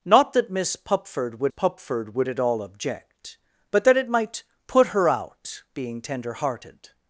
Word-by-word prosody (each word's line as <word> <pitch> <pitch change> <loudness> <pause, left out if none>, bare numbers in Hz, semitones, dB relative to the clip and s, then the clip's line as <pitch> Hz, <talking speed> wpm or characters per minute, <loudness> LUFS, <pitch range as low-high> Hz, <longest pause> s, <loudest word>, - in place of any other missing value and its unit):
Not 270 +9 +7
that 240 -5 +2
Miss 190 -2 -1
Pupford 195 - -3
would 140 +2 -1
Pupford 175 - -3
would 130 +2 -1
at 130 0 -4
all 120 -3 +1
object, 100 +1 -9 0.3
but 205 - +3
that 260 0 +9
it 260 -2 0
might 230 -1 -1 0.2
put 255 -1 +6
her 195 -4 +2
out, - - -3
being 120 -3 -7
tender 120 -1 -6
hearted. 135 -5 -6
165 Hz, 170 wpm, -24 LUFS, -, 0.3 s, that